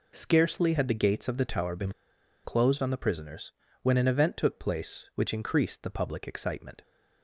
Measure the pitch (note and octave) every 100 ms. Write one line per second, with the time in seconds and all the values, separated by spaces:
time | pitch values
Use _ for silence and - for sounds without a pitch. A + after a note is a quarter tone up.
0 | _ - - D#3+ E3+ - E3+ C#3 B2+ A2+
1 | G2+ G#2+ - B2 C3 - F2 F2 F#2+ -
2 | _ _ _ _ - A#2 B2 C#3 C3 C3
3 | A2 D#2+ D2+ D#2+ - _ _ _ B2+ B2+
4 | B2+ B2+ - - D#3 - - E2 - -
5 | - - A2 A2 A2 D#3 A#2 - - -
6 | E2+ D#2 - - F#2+ E2 - - _ _
7 | _ _